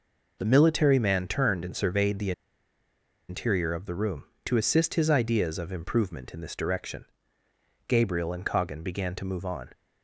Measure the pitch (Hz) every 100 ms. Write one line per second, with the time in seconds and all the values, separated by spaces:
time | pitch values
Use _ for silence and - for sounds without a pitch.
0 | _ _ _ _ 107 131 160 156 147 135
1 | 104 95 92 - 127 92 87 - 95 98
2 | 101 98 101 90 _ _ _ _ _ _
3 | _ _ - 87 120 95 82 82 95 87
4 | 107 76 - _ - 120 - 160 160 -
5 | 156 143 117 113 85 80 85 90 80 117
6 | 101 73 65 82 80 - 85 92 - -
7 | - _ _ _ _ _ _ _ - 120
8 | 107 87 85 87 95 101 87 76 87 92
9 | 92 87 95 92 92 82 64 - _ _